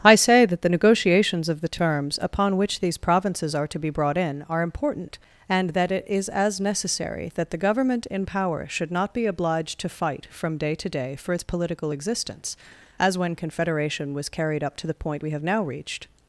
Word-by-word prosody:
I 215 +1 +13
say 240 +3 +9
that 175 -5 -3
the 175 - +4
negotiations 185 -2 +5
of 165 -2 -2
the 165 - -1
terms 150 -4 0
upon 200 -1 +1
which 200 +1 +1
these 175 -4 -1
provinces 175 -3 +1
are 150 0 -1
to 160 - -7
be 155 -1 -3
brought 145 +1 0
in 145 -6 -1
are 165 +1 0
important, 175 - -4 0.3
and 185 -2 +2
that 180 +2 +1
it 190 - -1
is 195 -2 -1
as 195 0 0
necessary 195 -5 -2
that 170 -1 -3
the 170 - -4
government 235 +6 +1
in 195 0 -3
power 190 -5 -2
should 170 -2 -3
not 180 +3 -1
be 235 -2 0
obliged 165 -4 -2
to 180 - -4
fight 160 -5 -4
from 160 -3 -4
day 150 0 -1
to 180 +5 -6
day 140 -4 -5
for 175 +6 -3
its 175 - -2
political 170 -3 -4
existence, 150 +12 -4 0.4
as 185 0 +3
when 175 -2 -1
Confederation 155 -3 -2
was 145 0 -5
carried 155 -2 -2
up 140 - -4
to 165 - -7
the 160 - -2
point 155 -1 -6
we 155 - -4
have 150 +1 -5
now 210 +5 +2
reached... - - -8
170 Hz, 210 wpm, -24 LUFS, 155-195 Hz, 0.4 s, I